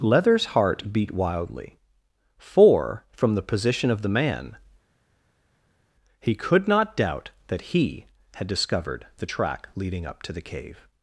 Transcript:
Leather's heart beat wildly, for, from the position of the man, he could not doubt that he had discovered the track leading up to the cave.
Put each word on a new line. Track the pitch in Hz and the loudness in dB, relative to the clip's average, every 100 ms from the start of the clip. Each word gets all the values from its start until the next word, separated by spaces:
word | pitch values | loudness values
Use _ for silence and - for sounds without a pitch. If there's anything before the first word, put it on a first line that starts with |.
Leather's | 110 131 214 226 | 4 4 4 2
heart | - - 98 - 104 | 2 2 2 -2 -4
beat | 110 101 | -4 -2
wildly, | 90 90 87 87 62 50 _ _ _ _ _ _ _ | -2 -2 -4 -6 -10 -16 _ _ _ _ _ _ _
for, | - - 208 98 62 110 _ | -2 8 8 8 0 -8 _
from | - 117 | 0 0
the | 104 | 2
position | - 107 117 127 127 | -2 0 0 0 0
of | 107 | 0
the | 104 | 0
man, | 107 147 64 67 - _ _ _ _ _ _ _ _ _ _ _ _ _ _ _ _ | 0 0 -4 -10 -18 _ _ _ _ _ _ _ _ _ _ _ _ _ _ _ _
he | - 107 | -4 -4
could | - 180 196 | 2 2 4
not | 208 214 - | 0 0 -2
doubt | 98 71 - _ - | -2 -4 -10 _ -8
that | 92 - | -8 -2
he | 175 110 - - _ _ | 0 0 -4 -16 _ _
had | - 98 | -12 -6
discovered | 95 - 92 78 62 - - | -4 -2 -4 -4 -10 -12 -10
the | |
track | - - 90 65 - 98 | -8 -4 -4 -4 -10 -8
leading | 95 90 82 | -6 -6 -8
up | - | -12
to | - | -12
the | 85 | -12
cave. | - 76 - - _ _ | -10 -12 -12 -18 _ _